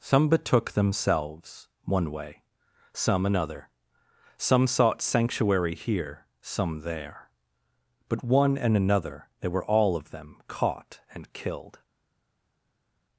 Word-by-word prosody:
Some 140 +3 +4
betook 130 -7 +3
themselves 85 -6 -1
one 90 -5 -1
way, 75 -1 -10 0.5
some 95 -1 +1
another; 95 -6 -2 0.7
some 130 0 +4
sought 125 -3 +3
sanctuary 100 - +1
here, - - -5 0.2
some 80 -3 -3
there; 80 -2 -9 0.8
but - - -3
one 140 +3 +4
and 115 -5 +2
another, 100 -3 0
they - - -3
were 90 0 -2
all 105 -4 +3
of 75 -2 -7
them 75 -2 -15
caught - - -4
and - - -14
killed. - - -8
95 Hz, 115 wpm, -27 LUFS, 80-120 Hz, 0.8 s, Some